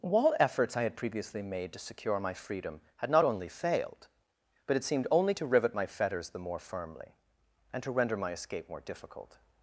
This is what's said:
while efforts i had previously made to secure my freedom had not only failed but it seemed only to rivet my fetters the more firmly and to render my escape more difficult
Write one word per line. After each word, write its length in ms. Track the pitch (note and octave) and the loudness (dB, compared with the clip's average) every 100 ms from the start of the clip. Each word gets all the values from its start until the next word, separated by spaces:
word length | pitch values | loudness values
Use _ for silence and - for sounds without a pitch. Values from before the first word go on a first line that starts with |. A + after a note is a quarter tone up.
while 340 | F#3 G#3 D4 - | 4 4 6 6
efforts 360 | C#3 - A#2 | 4 4 0
i 60 | B2 | 2
had 140 | A#2 | 0
previously 480 | - A#2 G#2+ - G#2+ | 0 -4 -4 -4 -6
made 280 | G2 F#2 F2+ | -4 -4 -6
to 60 | F#2+ | -8
secure 400 | - - A2+ G2+ | -14 -6 -2 0
my 140 | F#2+ | -2
freedom 480 | F#2 - G2 F2 D#2 _ - | -6 -6 -6 -4 -10 _ -6
had 140 | B2 | 4
not 120 | D#3 | 6
only 280 | D3+ G#2 F2 | 6 2 -6
failed 580 | - E3+ C#3+ - - - _ _ _ _ _ | -4 0 0 -2 -10 -20 _ _ _ _ _
but 120 | - C3+ | -2 -2
it 80 | |
seemed 240 | - C#3+ B2+ | 0 -2 4
only 240 | E3 G3 | 4 4
to 100 | G3 | 0
rivet 300 | D3 B2 A#2 | 4 4 4
my 120 | G#2 G2 | 0 -4
fetters 420 | - G2+ F#2+ E2 | 0 0 0 -6
the 100 | F#2+ | -8
more 200 | F2 F2 | -6 -6
firmly 560 | - F#2 E2 D2 - _ _ _ _ _ _ | -6 -8 -8 -10 -16 _ _ _ _ _ _
and 100 | B2 | -6
to 80 | C3+ | -2
render 240 | B2 A#2+ | 2 2
my 160 | G#2+ F#2 | 0 -2
escape 380 | F2 - F#2 D#2 | -4 -6 -8 -6
more 100 | D#2 | -10
difficult 600 | - F2 - - - - _ _ | -8 -10 -10 -14 -14 -20 _ _